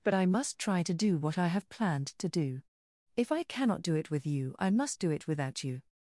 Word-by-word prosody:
But 205 -2 +4
I 190 -1 +5
must 225 +10 +2
try 190 -5 +2
to 180 - -1
do 185 +1 +3
what 155 +2 -1
I 175 -1 +3
have 195 +2 -1
planned 165 - -1
to 185 - -1
do. 140 -6 -1 0.6
If 240 +5 +2
I 330 +2 +1
cannot 250 - 0
do 170 -3 +1
it 155 +1 -2
with 150 -1 -2
you, 135 -3 -2
I 190 - +2
must 270 +9 +2
do 180 - +1
it 150 - -2
without 145 -4 -2
you." 130 -2 -5
175 Hz, 250 wpm, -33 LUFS, 150-205 Hz, 0.6 s, I